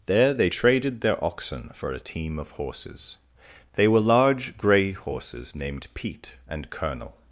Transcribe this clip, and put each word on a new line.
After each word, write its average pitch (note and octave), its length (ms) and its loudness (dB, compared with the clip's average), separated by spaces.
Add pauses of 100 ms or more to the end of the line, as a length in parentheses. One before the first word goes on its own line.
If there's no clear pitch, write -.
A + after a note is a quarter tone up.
There A#2+ 260 4
they A2 160 2
traded B2+ 540 0
their A2 220 0
oxen B1+ 500 -6
for C#2 180 -8
a C2 80 -6
team D#2+ 400 -8
of D2+ 140 -8
horses. - 680 -10 (580)
They G#2 120 6
were A2 280 6
large B2+ 420 2
gray G2+ 340 4
horses B1+ 640 -10
named C#2+ 380 -8
Pete - 440 -10 (100)
and D2+ 220 -8
Colonel. C2+ 480 -8 (140)